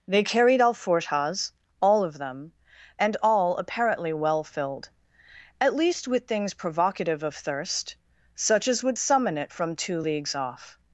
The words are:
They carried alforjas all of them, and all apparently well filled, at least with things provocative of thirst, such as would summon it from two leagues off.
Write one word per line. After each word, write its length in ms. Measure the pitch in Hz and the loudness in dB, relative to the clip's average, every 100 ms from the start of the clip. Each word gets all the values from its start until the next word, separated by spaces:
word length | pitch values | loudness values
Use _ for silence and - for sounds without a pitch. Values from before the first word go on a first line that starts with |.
| - | 2
They 160 | 202 | 0
carried 380 | 202 226 240 262 | 2 4 6 6
alforjas 880 | 240 233 - 170 - 147 143 190 - _ _ _ | 4 2 0 0 2 -2 0 -4 -8 _ _ _
all 220 | 196 214 | 4 4
of 140 | 180 147 | 2 -4
them, 360 | 139 131 156 _ _ - - - | -10 -10 -16 _ _ -20 -20 -2
and 200 | 208 214 | -2 2
all 360 | 220 220 175 - | 2 4 2 0
apparently 560 | 185 - 233 - 165 | -4 -2 0 0 -2
well 300 | 156 151 156 | 0 0 0
filled, 460 | 151 - 139 135 - _ _ _ - - - _ | -2 -6 -6 -8 -14 _ _ _ -20 -20 -20 _
at 160 | 269 | 0
least 320 | 269 339 349 262 | 2 0 0 -2
with 200 | 247 - | -4 -2
things 260 | 214 202 | -4 -4
provocative 680 | - 175 156 185 - 170 151 | -6 -4 0 0 0 -4 -2
of 120 | 156 | -4
thirst, 600 | - - 139 170 - - - _ _ _ | -6 -6 -6 -4 -6 -8 -16 _ _ _
such 320 | - - 214 262 | -6 2 2 2
as 160 | 233 | 0
would 140 | 254 247 | -2 -2
summon 400 | - 269 233 151 | 2 2 2 -2
it 160 | 156 | -6
from 240 | - 165 | -4 -4
two 260 | 165 - 170 | -4 -4 -4
leagues 360 | 160 151 143 | -2 -4 -4
off. 440 | 139 131 123 - _ _ | -6 -6 -8 -20 _ _